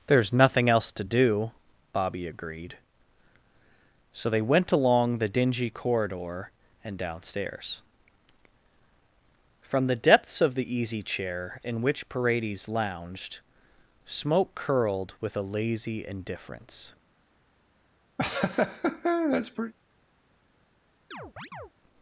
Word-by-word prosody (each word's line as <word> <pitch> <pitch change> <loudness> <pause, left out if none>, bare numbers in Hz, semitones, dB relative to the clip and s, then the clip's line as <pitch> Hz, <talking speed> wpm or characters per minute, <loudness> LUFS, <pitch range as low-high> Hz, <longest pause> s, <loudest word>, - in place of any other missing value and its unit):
"There's 120 -8 +5
nothing 125 -1 +7
else 115 -2 +5
to 105 - -5
do," 115 +1 +3 0.4
Bobby 90 -2 -2
agreed. 80 +1 -10 1.4
So 115 - -3
they 110 -1 +2
went 160 +10 +4
along 120 -3 +4
the 110 -2 0
dingy 125 +2 +1
corridor 100 -6 -3 0.3
and 105 -4 -9
downstairs. 85 -3 -6 1.8
From 130 -1 0
the 125 -1 +1
depths - - +6
of 125 - +4
the 125 -1 -3
easy 115 -3 -2
chair 90 -1 -4
in 115 -1 -4
which 140 +4 -1
Paredes 115 -5 -1
lounged 95 -5 -5 0.6
smoke 170 +6 +1
curled 105 - -1
with 110 -2 -6
a 105 - -1
lazy 110 +2 -3
indifference. 95 -2 -9
110 Hz, 90 wpm, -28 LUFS, 95-125 Hz, 1.8 s, nothing